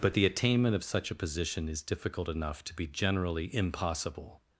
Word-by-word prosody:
But 100 - +3
the 100 -2 +7
attainment 120 +3 +5
of 100 - 0
such - - -1
a - - -3
position 80 0 -2
is 80 -1 -4
difficult 90 +3 -4
enough 75 -2 -4
to - - -7
be 85 - -4
generally 90 +2 0
impossible. 90 -5 -2
85 Hz, 185 wpm, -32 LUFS, 80-95 Hz, -, the